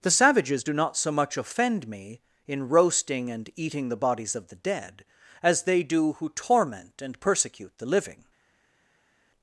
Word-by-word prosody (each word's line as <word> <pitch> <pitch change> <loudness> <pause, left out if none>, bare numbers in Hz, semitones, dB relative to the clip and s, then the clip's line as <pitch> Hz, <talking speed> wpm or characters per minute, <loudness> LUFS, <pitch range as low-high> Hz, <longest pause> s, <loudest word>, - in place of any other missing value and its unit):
The 185 - +1
savages 165 - +6
do 150 +3 -3
not 155 +2 -1
so 155 - +1
much 145 -1 -1
offend 235 - -2
me, 105 +3 -14 0.3
in 140 -3 -6
roasting 150 -6 +3
and 115 -2 -10
eating 145 -5 -5
the 120 - -4
bodies 120 -6 -1
of - - -9
the - - -20
dead, - - -7 0.4
as 175 0 +4
they 180 -1 +2
do 160 -2 +1
who 155 +1 -7
torment 150 - 0
and 130 -2 -11
persecute 180 - -1
the - - -11
living. - - -2
150 Hz, 165 wpm, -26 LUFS, 125-175 Hz, 0.4 s, savages